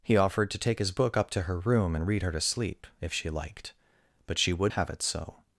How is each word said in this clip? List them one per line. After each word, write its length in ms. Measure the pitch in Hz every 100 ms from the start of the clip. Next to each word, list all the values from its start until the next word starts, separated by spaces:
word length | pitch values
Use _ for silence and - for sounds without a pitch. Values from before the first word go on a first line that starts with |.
He 140 | - 107
offered 340 | 95 - 101
to 60 | -
take 220 | 120 110
his 120 | 98
book 240 | 92 123
up 140 | 107 104
to 120 | 101
her 160 | 85 87
room 360 | 98 120 92
and 140 | 80 85
read 160 | 104
her 80 | 90
to 100 | 80
sleep, 460 | - - 104 - - _
if 120 | 85
she 160 | - 82
liked; 440 | 78 78 - - _ _ _ _ _ -
but 120 | 87
she 140 | -
would 200 | 87 101
have 180 | - 85
it 140 | -
so. 340 | - 82 80 - _